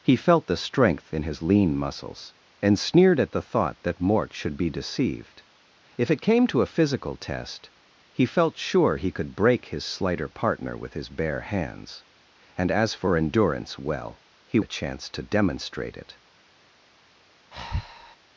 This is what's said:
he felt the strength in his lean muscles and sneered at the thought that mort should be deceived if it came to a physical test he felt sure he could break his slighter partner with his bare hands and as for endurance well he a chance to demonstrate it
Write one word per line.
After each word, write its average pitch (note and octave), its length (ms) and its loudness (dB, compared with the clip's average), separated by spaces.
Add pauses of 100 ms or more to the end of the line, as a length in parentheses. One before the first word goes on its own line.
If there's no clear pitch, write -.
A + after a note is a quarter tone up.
he C3+ 120 6
felt E3 320 4
the E2+ 100 0
strength - 560 0
in D#2+ 100 -2
his D#2 200 -6
lean F2 340 4
muscles - 560 -8 (280)
and G2+ 160 4
sneered F3+ 420 4
at G#2+ 140 0
the F2 80 -2
thought E2+ 420 -2
that F2 180 -4
mort F2+ 320 0
should D2+ 240 -6
be E2+ 120 0
deceived C#2+ 720 -6 (520)
if A#2+ 140 -2
it D3+ 140 0
came A#3+ 260 4
to C3+ 140 2
a F#2 80 2
physical C#3 480 0
test - 540 -10 (420)
he B2+ 120 2
felt D#3+ 320 0
sure C3+ 400 2
he E2+ 140 -2
could C#2+ 240 -6
break A#2 320 2
his D2+ 180 -8
slighter E2+ 420 -4
partner B1+ 500 -4
with A#1+ 160 -12
his C#2 140 -8
bare C#2+ 340 -4
hands A#1+ 640 -6 (540)
and F2+ 140 0
as G#2+ 220 0
for F#2 220 0
endurance D#2+ 640 0
well C2+ 440 -8 (220)
he - 140 2
a - 80 -2
chance C#2 420 -8
to - 120 -10
demonstrate C#2+ 760 -2
it - 220 -18 (2250)